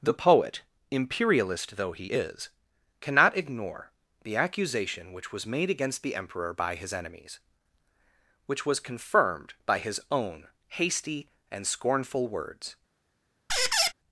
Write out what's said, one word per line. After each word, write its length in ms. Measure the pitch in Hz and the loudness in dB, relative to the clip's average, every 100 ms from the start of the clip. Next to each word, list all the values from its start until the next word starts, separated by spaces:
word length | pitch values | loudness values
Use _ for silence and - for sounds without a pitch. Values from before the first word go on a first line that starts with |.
The 100 | 117 | 2
poet, 480 | 113 180 151 67 - _ _ _ | 4 8 8 6 -6 _ _ _
Imperialist 840 | 135 131 - 233 151 92 87 - 101 | -2 0 0 4 4 4 -2 -6 -4
though 160 | 95 | -4
he 160 | 85 | -4
is, 460 | 95 120 85 - - _ _ _ _ _ | -2 0 -2 -6 -14 _ _ _ _ _
cannot 360 | - 139 165 190 | 2 6 6 4
ignore 540 | 147 120 98 80 - _ _ _ | -4 -6 -6 -8 -16 _ _ _
the 140 | 113 107 | -2 0
accusation 760 | 175 208 185 120 95 - 92 | 0 0 0 0 -2 -6 -10
which 220 | 92 - | -12 -8
was 140 | 104 107 | -8 -4
made 240 | 135 185 | -2 -2
against 320 | 151 135 - | 0 -2 -2
the 120 | 139 | -4
Emperor 380 | 95 92 92 87 | -6 -6 -6 -4
by 220 | 85 87 | -2 -4
his 180 | 87 92 | -4 -6
enemies, 460 | 92 85 82 78 - _ _ _ _ _ _ _ _ _ _ | -6 -8 -14 -18 -20 _ _ _ _ _ _ _ _ _ _
which 220 | - 139 147 | -4 -2 0
was 120 | 139 | -2
confirmed 760 | - 120 - 208 107 78 - - | -2 -10 2 4 4 -2 -12 -8
by 140 | - 92 | -2 0
his 200 | 110 98 - | 0 -6 -2
own 380 | 143 104 78 78 _ _ | -2 0 -6 -16 _ _
hasty 640 | - 170 - - 151 143 _ _ | -2 -2 -2 -4 -8 -10 _ _
and 160 | 101 95 | -6 -4
scornful 600 | - 120 135 127 135 120 | 0 2 2 2 -2 -2
words. 500 | 98 - - - - _ _ _ _ _ _ _ 605 508 880 698 - _ | -4 -6 -10 -14 -16 _ _ _ _ _ _ _ 0 2 2 0 -2 _